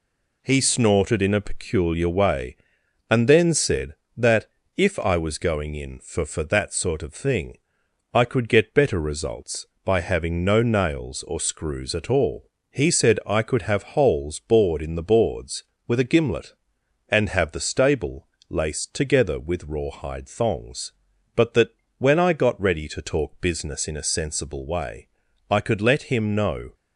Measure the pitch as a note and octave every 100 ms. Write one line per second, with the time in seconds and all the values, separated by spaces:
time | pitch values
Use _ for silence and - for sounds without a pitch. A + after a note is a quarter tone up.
0 | _ _ _ _ - C3+ - - A2 G2+
1 | F#2+ A2 G2 G#2 - - - G#2 E2+ E2
2 | E2+ F2 G2 C#2+ B1+ - _ _ _ _
3 | _ A#2 A#2 D#3 E3+ D#3 - C#2+ C2+ -
4 | _ - A#2 A2 - _ _ - G3 -
5 | G2+ F2 D#2+ - F2+ D#2 D2+ D2+ C#2 C2
6 | - - D2+ - D2+ G#2 F2 - F#2 D#2
7 | D#2 - C#3 A#2 C2 - _ _ _ _
8 | _ A#2+ A#2+ C3+ A#2 A2+ - - C#3+ F#2
9 | D2+ D2 D2+ A#1 - - - _ - F#2+
10 | E2 F2+ E2 E2+ F#2 G#2+ A#2+ G#2+ F2 C#2
11 | B1 C2+ - D#2+ - - D#2+ C2+ C2 E2+
12 | - C3+ G2 A1+ _ _ _ - D#3 -
13 | B2 G2+ - G#2 A2+ B2+ - G2+ - -
14 | C3+ D2+ C#2+ - _ A2+ F#2+ D#2 D#2 E2
15 | E2 A2+ F2 A#1 B1+ - _ _ - A#2+
16 | B2 D#3+ D3 D2 - _ _ _ _ _
17 | _ G#2+ G2+ F#2+ D#2+ E2 - - C3+ C#3
18 | C#2+ C2+ _ _ _ D#2+ D#2+ - - -
19 | C#3 C#3 G2 C2 C#2+ F2 D2 D2+ C#2+ -
20 | C#2 C2+ C2+ - A#2 C#2+ A1+ B1 - _
21 | _ _ _ - A#2 A#2+ A2+ _ _ _
22 | C3 D#3 F3+ D3+ B2 A2+ F#2+ D#2+ D2+ -
23 | - E2 C#2+ - F2+ D#2+ D#2 C2+ - D2+
24 | - - D#2 - D2 C#2 C2+ F2 C2 A1+
25 | _ _ _ _ _ G#2 - G2+ A2 D3
26 | - A#2+ G#2+ G#2 G2+ B1+ A#1+ _ _